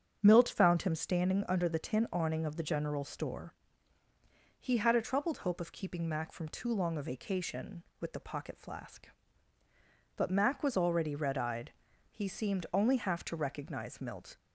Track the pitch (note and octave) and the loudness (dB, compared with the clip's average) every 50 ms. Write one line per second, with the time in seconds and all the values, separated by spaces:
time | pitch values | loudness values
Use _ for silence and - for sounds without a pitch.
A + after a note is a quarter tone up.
0 | _ _ _ _ - G3+ G#3+ A#3 A#3+ - - - G3+ F3 F3 E3+ - F#3 D#3+ - | _ _ _ _ 8 10 10 10 8 6 4 6 6 6 6 4 2 -2 -2 -2
1 | - - F#3 F3 F3+ F#3 F#3 G3 G3+ - F#3 F3+ F3 E3+ E3 D#3+ - - - G#3+ | -2 -2 0 0 2 2 0 0 0 0 0 2 2 0 0 -2 -2 0 0 0
2 | A3+ - - F3+ E3 D#3 D#3+ D#3+ D#3+ D#3 D3+ D#3+ D#3 - D3+ D3 D3+ D3 D3 C#3+ | 0 0 0 0 0 0 0 0 -2 -2 -2 -4 -2 0 0 0 0 0 -2 -2
3 | C#3 - - - D#3+ C3 - C3 D#3+ E3 _ _ _ _ _ _ _ _ _ _ | -4 -6 -4 -4 -4 -4 -4 -6 -10 -12 _ _ _ _ _ _ _ _ _ _
4 | _ _ _ _ _ _ _ _ _ _ _ _ - - B3 A3 G#3 A#3 A#3 A#3+ | _ _ _ _ _ _ _ _ _ _ _ _ -2 -2 0 2 2 2 2 2
5 | A3 - - C4+ D4 E4+ C#4+ - - F#3+ F3 - E3 - - - - F3+ - E3 | 0 0 -2 0 0 0 -4 -2 -2 -2 -2 -2 -6 -10 -8 -10 -8 -6 -4 -4
6 | E3 E3 D#3 D#3 D#3+ D#3+ - - D#3+ D#3 - - - A#3+ A#3 G3+ F3+ E3+ E3 D3+ | -2 -2 -2 -4 -4 -6 -8 -10 -8 -8 -8 -6 -4 -2 0 0 0 0 -2 -2
7 | C#3 D#3 C3 - - - G3 F#3 E3+ - - B2+ - - - E3+ - _ _ _ | -4 -6 -6 -8 -4 -4 -4 -2 -2 -4 -6 -8 -8 -8 -10 -12 -14 _ _ _
8 | E3+ D#3+ - C#3 - - - D3 - - - - - - - - - - - - | -10 -8 -8 -10 -8 -6 -8 -8 -8 -8 -14 -12 -12 -10 -10 -10 -12 -14 -20 -20
9 | - - - _ _ _ _ _ _ _ _ _ _ _ _ _ _ _ _ _ | -20 -20 -20 _ _ _ _ _ _ _ _ _ _ _ _ _ _ _ _ _
10 | _ _ _ - G3 - F#3 G3 G3+ B3 C#4+ - - C#4 - G3 F3 F3 E3+ E3+ | _ _ _ -4 -2 0 2 2 2 2 0 0 -2 0 2 2 2 2 2 2
11 | D#3+ D#3 C#3+ D3 D3+ C#3 C#3 C#3+ B2 A#2+ A#2 A#2 A#2+ - - _ _ _ - _ | 0 0 -2 -2 -2 -2 0 0 -2 -2 -4 -6 -8 -10 -16 _ _ _ -20 _
12 | _ _ _ - G#3 F#3+ - - A3 G3+ G3+ F#3 - - - G3 G#3 A#3 C4+ A#3 | _ _ _ -6 -6 -6 -4 -4 -2 -2 0 -2 -2 0 0 2 4 4 2 2
13 | - G3 E3+ E3+ - - E3 D#3+ D3+ C3+ - - C#3+ - D3 A#2+ A2 G#2 - - | 0 -2 -4 -4 -4 -8 -4 -2 -2 -4 -4 -6 -8 -6 -8 -8 -8 -8 -8 -8
14 | C3+ A#2+ G#2+ F#2 - - - _ _ _ | -8 -6 -6 -8 -12 -16 -20 _ _ _